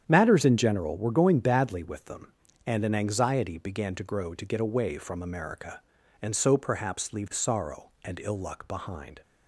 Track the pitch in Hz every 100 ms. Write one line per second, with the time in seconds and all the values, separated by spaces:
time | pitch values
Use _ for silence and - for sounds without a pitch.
0 | - 165 226 190 139 117 117 101 78 82
1 | 113 113 185 156 123 123 131 90 82 76
2 | - - - _ _ _ - 110 107 107
3 | 104 104 123 135 92 82 98 101 101 92
4 | 95 104 85 87 101 110 110 120 104 73
5 | - 87 87 87 78 - 85 - _ _
6 | _ _ 107 107 139 139 - 110 104 92
7 | - 107 101 - - 110 78 - - _
8 | - 87 101 101 90 - - 95 - 85
9 | 71 76 _ _